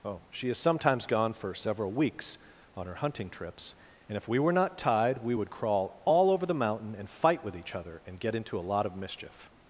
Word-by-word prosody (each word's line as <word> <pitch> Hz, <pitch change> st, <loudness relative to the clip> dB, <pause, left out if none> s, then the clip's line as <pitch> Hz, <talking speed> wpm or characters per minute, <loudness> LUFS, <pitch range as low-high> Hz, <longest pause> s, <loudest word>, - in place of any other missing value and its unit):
"Oh, 100 Hz, -5 st, -8 dB
she 125 Hz, -, -4 dB
is 120 Hz, -, -1 dB
sometimes 155 Hz, -8 st, +3 dB
gone 110 Hz, +1 st, +2 dB
for 95 Hz, -4 st, -7 dB
several 95 Hz, -, -3 dB
weeks -, -, -1 dB, 0.4 s
on 90 Hz, -1 st, -8 dB
her 90 Hz, -, -10 dB
hunting 130 Hz, -6 st, -4 dB
trips, -, -, -9 dB, 0.3 s
and 105 Hz, -, -6 dB
if 100 Hz, -, -7 dB
we 120 Hz, +3 st, +2 dB
were 160 Hz, +5 st, +5 dB
not 185 Hz, +1 st, +3 dB
tied 115 Hz, -2 st, +3 dB
we 120 Hz, +1 st, 0 dB
would 110 Hz, -4 st, -1 dB
crawl 100 Hz, -4 st, -1 dB
all 180 Hz, +5 st, +7 dB
over 190 Hz, -1 st, +3 dB
the 180 Hz, -1 st, +1 dB
mountain 110 Hz, -5 st, -1 dB
and 100 Hz, -1 st, -11 dB
fight 160 Hz, +8 st, +3 dB
with 100 Hz, -4 st, -8 dB
each 85 Hz, -, -10 dB
other 85 Hz, -3 st, -10 dB
and 90 Hz, 0 st, -14 dB
get 110 Hz, +2 st, -1 dB
into 110 Hz, -1 st, -4 dB
a -, -, -5 dB
lot 100 Hz, +4 st, 0 dB
of 90 Hz, -3 st, -7 dB
mischief. 95 Hz, -1 st, -11 dB
110 Hz, 230 wpm, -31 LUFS, 95-135 Hz, 0.4 s, all